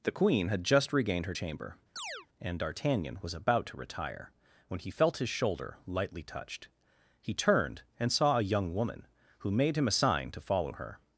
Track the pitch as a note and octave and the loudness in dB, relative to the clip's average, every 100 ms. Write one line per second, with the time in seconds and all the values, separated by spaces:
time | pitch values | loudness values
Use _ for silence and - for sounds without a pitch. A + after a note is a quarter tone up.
0 | - - G3+ B2+ F2 G2+ F2 C#3 C3+ C#3+ | -2 2 4 4 2 0 4 4 4 0
1 | G#2 F2 F2+ F2 E2+ D2+ - - _ - | 2 0 -2 -4 -4 -6 -10 -12 _ -10
2 | G#5+ C5 - _ F2+ F2 E2 - D3 B2 | -8 -10 -14 _ -6 -4 -4 -2 0 2
3 | D2 - E2+ E2+ - A#2+ - C#2+ B1+ - | 0 -6 -8 -2 2 2 0 -10 -10 -6
4 | D#2 G1+ - _ _ _ _ F#2 G2 - | -6 -8 -14 _ _ _ _ -8 -8 2
5 | D#3+ - A#2+ - A2+ D2+ A#1 - - F#2 | 2 2 -6 0 0 0 -8 -12 -6 -4
6 | G2 E2+ - - - - - _ _ _ | -2 -6 -8 -10 -10 -14 -16 _ _ _
7 | _ _ - - - F3 C#2+ A1 - _ | _ _ -6 0 4 4 2 -6 -16 _
8 | A#2+ - D3 B2 G2 G#2 F2+ F2+ A2+ - | -2 2 4 4 2 2 2 0 -2 -4
9 | - _ _ _ G2+ G#2 D3 D3+ B2+ - | -16 _ _ _ 0 2 2 2 0 2
10 | C3+ D#2 B1+ - - F#2+ D2 - A#1 - | 2 2 -2 -10 0 0 0 -6 -10 -12
11 | _ | _